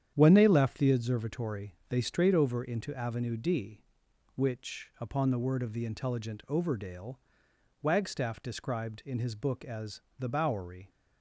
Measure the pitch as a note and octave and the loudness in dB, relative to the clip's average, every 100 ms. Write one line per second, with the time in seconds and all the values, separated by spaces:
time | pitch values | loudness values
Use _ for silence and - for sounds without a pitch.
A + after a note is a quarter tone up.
0 | _ - D3+ G3+ G#3+ D#3+ C3+ - C#3 C3 | _ 6 10 10 10 6 4 2 2 2
1 | A#2 B2 A2 - A2+ G#2 G2+ _ _ B2 | 0 -4 -4 -6 -6 -6 -10 _ _ -4
2 | A#2 - F3+ F3+ C#3 A#2+ B2+ A#2 C#3+ B2+ | -2 2 2 4 2 0 -4 -6 -6 -6
3 | A#2+ A#2 A#2+ A2+ D3 E3 G2+ G#2 _ _ | -6 -4 -4 -4 -2 -2 -4 -16 _ _
4 | _ _ _ - C3+ B2 - - - _ | _ _ _ -2 -2 -2 -10 -14 -16 _
5 | A#2 C#3 C3+ B2 B2+ C3 A#2+ A2+ A#2 A2 | -6 -2 0 0 -2 -2 -4 -4 -6 -6
6 | C3 A#2+ A2 G#2+ - D3+ E3+ A#2 G2 F2+ | -4 -4 -6 -12 -4 -4 -2 -4 -6 -10
7 | G#2 C3 _ _ _ _ _ _ D3 F#3+ | -14 -16 _ _ _ _ _ _ 0 0
8 | F#3+ - A#2+ A2+ B2+ - - A#2 A2+ G#2+ | -2 -4 -6 -6 -10 -8 -6 -6 -6 -10
9 | - B2 A#2+ G#2+ C#3 B2 - A2 A2 - | -8 -4 -4 -4 -4 -4 -8 -10 -10 -14
10 | _ - B2+ C#3+ D#3+ G#2 F2 F2+ F#2+ _ | _ -8 -6 -2 -2 -2 -6 -14 -20 _
11 | _ _ | _ _